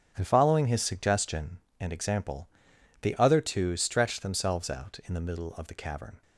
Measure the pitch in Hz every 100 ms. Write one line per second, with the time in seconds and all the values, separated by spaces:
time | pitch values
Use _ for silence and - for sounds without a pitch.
0 | _ - 92 123 147 156 135 117 - 90
1 | 104 101 - 80 78 90 _ _ 90 82
2 | - 101 - 69 - _ _ _ _ _
3 | - - 127 156 - 104 90 87 - -
4 | 120 - 101 92 95 90 - 67 85 -
5 | - 87 85 85 82 - 82 - 80 73
6 | - - _